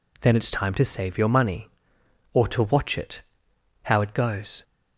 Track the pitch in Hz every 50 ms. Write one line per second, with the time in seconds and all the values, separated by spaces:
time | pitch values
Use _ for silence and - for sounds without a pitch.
0 | _ _ _ - - 123 117 113 - - - - 101 98 95 - 135 - - -
1 | 95 92 90 - 110 107 120 131 127 104 87 - - _ _ _ _ _ _ _
2 | _ _ _ _ _ _ _ 127 113 101 - 123 110 104 139 143 - - - -
3 | - _ - - _ _ _ _ _ _ _ _ _ _ _ _ _ - 113 107
4 | 104 101 - - 123 117 107 98 101 - - - - _ _ _ _ _ _